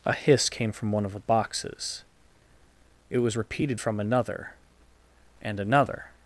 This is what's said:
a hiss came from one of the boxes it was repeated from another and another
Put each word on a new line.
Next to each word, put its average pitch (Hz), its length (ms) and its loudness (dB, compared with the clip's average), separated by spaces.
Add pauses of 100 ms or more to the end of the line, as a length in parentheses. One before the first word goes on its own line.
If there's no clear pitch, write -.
a 120 80 2
hiss - 360 4
came 113 240 -2
from 104 200 -4
one 104 120 0
of 98 100 -4
the 104 60 -10
boxes - 840 -2 (1040)
it 123 80 -2
was 120 180 0
repeated 117 460 -2
from 107 200 -2
another 107 500 0 (920)
and 101 180 -6
another 113 480 2 (180)